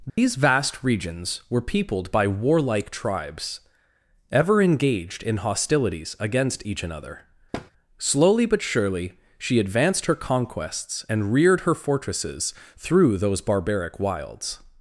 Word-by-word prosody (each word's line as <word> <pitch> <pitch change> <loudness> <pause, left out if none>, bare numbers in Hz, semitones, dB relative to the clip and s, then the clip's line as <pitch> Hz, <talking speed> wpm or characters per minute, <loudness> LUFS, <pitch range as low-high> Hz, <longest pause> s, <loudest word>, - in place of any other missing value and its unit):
These 245 +2 +1
vast 135 -1 +3
regions 90 -8 -2
were 120 0 0
peopled 115 - -3
by 105 -2 +3
warlike 110 +1 +1
tribes, - - -6 0.7
ever 205 +7 +5
engaged 135 - +1
in 110 -2 -1
hostilities 100 - -1
against 130 +4 -1
each 100 -3 -5
another. 80 -6 -11 0.7
Slowly 195 +11 +4
but 215 -2 +1
surely 90 -2 -2 0.2
she 120 -3 +1
advanced 120 - +2
her 165 -3 +2
conquests 125 -3 -4
and 110 0 -1
reared 180 +6 +6
her 170 -3 +2
fortresses 140 -2 -3 0.2
through 165 - +4
those 100 -2 -1
barbaric 100 -4 -2
wilds. 100 -2 -5
115 Hz, 120 wpm, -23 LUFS, 100-155 Hz, 0.7 s, reared